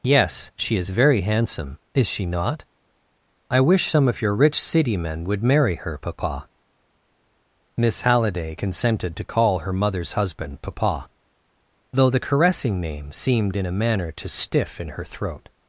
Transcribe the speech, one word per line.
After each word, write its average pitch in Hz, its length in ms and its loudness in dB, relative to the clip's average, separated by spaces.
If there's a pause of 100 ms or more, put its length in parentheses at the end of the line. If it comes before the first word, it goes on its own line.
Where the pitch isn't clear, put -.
"Yes, 127 520 2
she - 220 -2
is 92 140 -2
very 120 300 4
handsome, 95 580 -2 (160)
is 127 140 2
she - 160 -4
not? 87 400 -4 (880)
I 131 100 4
wish 170 260 4
some 139 220 4
of - 140 0
your 104 120 2
rich 143 240 4
City 135 380 2
men 82 280 -4
would 101 200 -2
marry 127 320 4
her, 78 220 -6
papa." 80 500 -6 (1300)
Miss 117 260 2
Halliday 92 540 0
consented 98 640 -2
to - 80 -8
call 104 360 0
her 90 140 -4
mother's 95 380 -2
husband 90 500 -4
"papa," 82 480 -4 (840)
though 131 160 4
the 123 100 2
caressing 139 600 2
name 76 320 -6
seemed 107 420 0
in 98 100 0
a 90 60 -2
manner 101 400 0
to - 160 -10
stiff - 540 0
in 82 80 -8
her - 160 -8
throat. - 440 -8 (200)